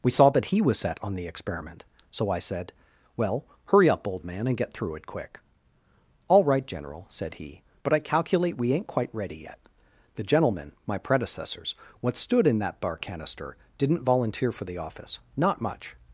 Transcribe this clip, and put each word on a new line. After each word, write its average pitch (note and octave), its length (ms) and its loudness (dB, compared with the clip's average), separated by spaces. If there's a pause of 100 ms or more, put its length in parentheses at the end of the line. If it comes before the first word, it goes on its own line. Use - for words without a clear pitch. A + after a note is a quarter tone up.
We B2+ 80 4
saw - 200 8
that A#2+ 140 0
he G3+ 160 0
was C3 180 2
set E2+ 260 -4
on G2+ 120 -4
the F2+ 120 -6
experiment, E2 580 -10 (260)
so G2+ 200 -2
I F2 80 0
said: F2+ 340 -4 (440)
"Well, A2+ 280 -2 (220)
hurry G3 220 8
up, - 180 2
old F#2 180 -6
man, F#2 220 -6
and B2+ 100 0
get A#2 160 -4
through E2+ 220 -6
it D#2 120 -14
quick!" - 340 -12 (880)
"All F#3 160 6
right, C3+ 220 2
General," D2+ 420 -10
said - 260 -6
he, C#2+ 300 -14 (200)
"but C#3+ 100 2
I D3+ 60 4
calculate E3+ 580 0
we A#2+ 160 0
ain't F#3 140 -2
quite - 260 -2
ready F#2 240 -6
yet. - 220 -16 (580)
The A2 60 -6
gentlemen, G#2 500 2 (140)
my G2+ 120 -2
predecessors, - 760 -2 (260)
what B2 160 -2
stood A#3+ 300 2
in A2+ 120 4
that G2 220 -4
bar E2 160 -2
canister, D2+ 600 -10 (220)
didn't D3 260 2
volunteer B2 480 0
for - 120 -10
the F2 140 -8
office, - 420 -10 (160)
not F3+ 240 0
much! - 360 -8 (160)